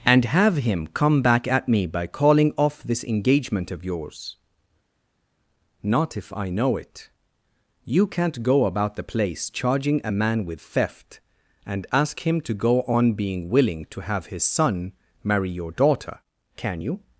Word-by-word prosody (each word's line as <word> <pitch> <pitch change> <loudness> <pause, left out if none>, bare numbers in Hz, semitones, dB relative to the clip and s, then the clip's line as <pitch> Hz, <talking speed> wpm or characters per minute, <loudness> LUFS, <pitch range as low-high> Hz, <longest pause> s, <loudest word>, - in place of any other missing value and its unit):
"And 125 0 +7
have 180 - +4
him 105 - -1
come 150 - +3
back 120 -1 +4
at 130 0 +1
me 110 -5 +3
by 85 0 -4
calling 150 - +4
off 150 0 +1
this 120 0 -3
engagement 115 -3 +1
of 90 -1 -9
yours? 85 -5 -7 1.5
Not 120 +8 0
if 105 0 -9
I 100 -1 -5
know 115 +9 0
it! - - -14 0.7
You 195 +5 +3
can't 175 - -3
go 130 +2 +4
about 105 0 -1
the - - -5
place 100 -8 -3
charging 140 +4 0
a 110 - -4
man 110 +1 0
with 80 -3 -9
theft - - -4 0.5
and 100 -2 -6
ask 150 +5 0
him 165 0 +1
to 145 -7 -4
go 120 +4 +2
on 120 -1 +3
being 95 -4 -5
willing 105 - +2
to - - -10
have - - -4
his - - -1
son 90 +1 +1 0.3
marry 100 -3 +1
your 85 -2 -7
daughter, - - +1 0.4
can 80 -2 -5
you? 190 - -5
115 Hz, 165 wpm, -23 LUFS, 95-140 Hz, 1.5 s, And